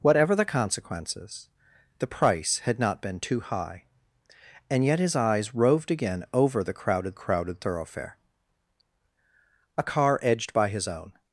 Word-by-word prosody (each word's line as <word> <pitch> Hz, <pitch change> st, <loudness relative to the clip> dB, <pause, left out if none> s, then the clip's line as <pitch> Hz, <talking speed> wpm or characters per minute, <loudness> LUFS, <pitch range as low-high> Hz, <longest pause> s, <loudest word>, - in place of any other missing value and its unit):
Whatever 150 Hz, +5 st, +6 dB
the 215 Hz, +1 st, +3 dB
consequences, 120 Hz, -, -4 dB, 0.5 s
the -, -, -2 dB
price -, -, +2 dB
had -, -, 0 dB
not -, -, 0 dB
been 95 Hz, -2 st, -6 dB
too 125 Hz, +7 st, -2 dB
high, 90 Hz, -6 st, -7 dB, 0.8 s
and 130 Hz, -2 st, +2 dB
yet 145 Hz, +4 st, +4 dB
his 180 Hz, -2 st, +1 dB
eyes 110 Hz, -1 st, +1 dB
roved 150 Hz, +8 st, +4 dB
again 90 Hz, -, -2 dB
over 130 Hz, +2 st, +3 dB
the -, -, -5 dB
crowded 95 Hz, 0 st, -3 dB
crowded 90 Hz, +1 st, -3 dB
thoroughfare. 85 Hz, -5 st, -6 dB, 1.6 s
A -, -, +1 dB
car 140 Hz, -2 st, +3 dB
edged 115 Hz, -3 st, +1 dB
by 105 Hz, -2 st, +3 dB
his 100 Hz, -1 st, -3 dB
own. 90 Hz, +1 st, -9 dB
115 Hz, 145 wpm, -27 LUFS, 95-140 Hz, 1.6 s, Whatever